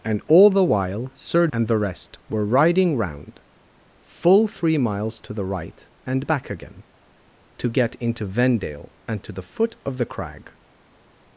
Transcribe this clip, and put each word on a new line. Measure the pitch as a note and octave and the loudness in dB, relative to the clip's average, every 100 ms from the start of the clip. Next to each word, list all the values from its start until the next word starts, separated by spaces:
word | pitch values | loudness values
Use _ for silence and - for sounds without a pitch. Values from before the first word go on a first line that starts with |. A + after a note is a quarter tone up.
And | A2+ G#2 - | -2 -4 4
all | E3 G3+ | 6 8
the | G3 | 6
while | F3+ G#2+ F#2 G2+ C3 | 2 2 0 -4 -8
Sir | - - E3+ E3+ | -10 -2 0 2
And | A#2 A2+ | 0 0
the | A2 | 0
rest | G2+ F2+ - - - | 0 -4 -10 -14 -6
were | G#2+ | -4
riding | G#2 B2+ E3 F3 F#3 C3 | 2 4 4 2 0 0
round, | F#2 D2 D2 - _ _ _ _ _ _ | -4 -6 -14 -20 _ _ _ _ _ _
full | _ - E3+ G3 A3 | _ -2 4 4 4
three | - E3 D#3 | 0 0 2
miles | A#2+ G2+ A2 - | 0 0 -4 -6
to | - | -10
the | G#2+ | -6
right, | F#2+ F#2 G2 - - _ | -4 -4 -6 -14 -20 _
and | - C3 C#3 | -4 -4 -2
back | C#3+ - | -4 -4
again, | F2+ D2 - - _ _ _ _ _ _ - | -12 -12 -18 -20 _ _ _ _ _ _ -4
to | A#2+ | -2
get | A#2+ A#2 - | 0 0 -2
into | A#2 A2+ | -4 -2
Vendale, | G2 G2+ B2+ A2+ F2 D2 - _ - | -4 2 2 2 -2 -8 -14 _ -8
and | G#2+ | -8
to | - | -6
the | F#2+ | -10
foot | - - A3+ - | -12 -4 -4 -2
of | - B2+ | -10 -4
the | |
crag. | A#2+ - D#2+ D2+ - _ _ _ _ _ _ _ _ | -6 -6 -10 -12 -20 _ _ _ _ _ _ _ _